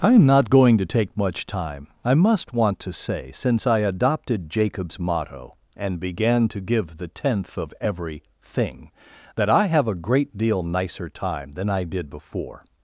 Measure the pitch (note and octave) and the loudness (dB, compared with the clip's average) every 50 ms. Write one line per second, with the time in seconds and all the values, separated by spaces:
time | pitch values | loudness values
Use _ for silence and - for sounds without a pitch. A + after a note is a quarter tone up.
0 | - G3+ B3+ A#3 D3+ C3+ C3+ C#3 C3 G2 B2+ C3+ C3 B2 A#2 G2+ F#2+ - - A#2+ | 6 6 8 8 8 8 6 4 4 6 6 8 8 8 6 4 2 0 0 -2
1 | G#2+ - _ G#2 G2+ F#2+ F2+ - - - - F#2+ E2+ D#2 C#2+ C#2+ D2 _ _ _ | -2 -2 _ -2 -2 -2 -2 -6 -10 -8 -6 -6 -6 -6 -8 -10 -14 _ _ _
2 | _ A#2+ C3+ D3+ F3+ A3 A3+ - - - - A#2+ A2+ G#2 F#2+ _ - F#2+ F2 - | _ 2 4 4 4 4 2 0 -2 -4 0 2 2 2 0 _ -6 -10 -8 -8
3 | - - G2 D#2+ C2 C2 - - - B2+ A#2+ A2 - B2+ A#2 A2 G#2+ G2+ F#2+ F2+ | -6 -6 -6 -6 -6 -10 -14 -4 0 0 0 2 2 2 2 2 2 0 0 0
4 | B2 C3 D#3 - _ - A#2 G2+ E2+ D2+ - G#2+ G#2+ G#2 - - F2+ E2 - - | 0 0 0 -2 _ -4 -4 -4 -4 -4 0 0 0 0 0 -4 -8 -8 -6 -6
5 | F2 F2+ E2+ E2 D2+ - C#2+ C2 B1+ - - _ _ _ _ - G2+ G2 F#2 E2 | -4 -2 -2 -4 -4 -6 -10 -16 -16 -16 -20 _ _ _ _ -6 -6 -4 -4 -4
6 | F2+ F2+ F2+ F2+ G#2+ A#2 A#2+ A#2+ A#2 G#2+ - G#2 F#2+ F2 A#2 A2+ F#2+ D#2 D#2+ - | -6 -6 -2 0 2 2 4 4 2 0 0 -6 -4 0 -2 -2 -2 -4 -8 -12
7 | F2+ E2+ _ - - C#3 A#2 G2+ F#2 - - G2 E2+ D#2 - - A#2 G#2+ F#2+ E2+ | -12 -12 _ -4 -2 0 0 0 -2 -4 -6 -6 -6 -6 -8 -6 -4 -4 -4 -4
8 | E2+ D#2+ D#2 D#2 _ _ _ _ _ - - C3 A2+ D#2+ C2 C2 B1+ - _ _ | -6 -8 -8 -10 _ _ _ _ _ -8 -4 -4 -4 -2 -6 -14 -20 -20 _ _
9 | _ - - - - - _ - G#2 G2 A#2 E3+ G#3 F3+ E3 D#3 B2+ A2+ G2 F2 | _ -20 -20 -20 -20 -12 _ -2 0 2 2 2 2 2 2 0 2 0 -4 -4
10 | E2 G2+ B2+ C#3+ C#3+ - - G2 A2 A2+ G#2 F#2 E2+ E2+ E2+ F#2 F#2+ F2+ - - | -2 0 0 0 0 -2 -4 -2 0 0 0 0 -2 -2 -2 -2 -4 -4 -8 -10
11 | F2+ E2 _ - - F#2 E2 D2 C#2+ C#2+ D2 F2 G2 G#2 G2 F#2+ F#2 D#2+ F#2 F#2 | -12 -12 _ -8 -6 -6 -6 -6 -8 -12 -8 -6 -4 -2 -2 -2 -4 -4 -6 -6
12 | E2 C#2+ - D2 _ _ - F#2+ D2+ B1+ A#1 - _ _ _ _ | -6 -8 -12 -16 _ _ -8 -8 -8 -8 -12 -18 _ _ _ _